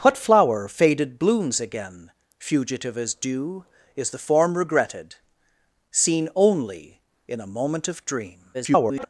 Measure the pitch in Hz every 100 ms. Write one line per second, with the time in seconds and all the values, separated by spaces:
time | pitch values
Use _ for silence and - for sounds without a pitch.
0 | 277 277 - 214 156 107 101 - 160 143
1 | 139 123 180 233 160 110 113 113 98 90
2 | 85 _ _ _ - 151 123 127 127 117
3 | 113 - 131 131 151 190 - _ _ -
4 | 123 - - 151 170 175 165 151 113 95
5 | 80 - _ _ _ _ _ _ _ -
6 | - 165 160 185 208 185 110 87 73 _
7 | _ _ - 117 98 107 143 160 170 170
8 | - 131 101 - _ 127 123 151 113 135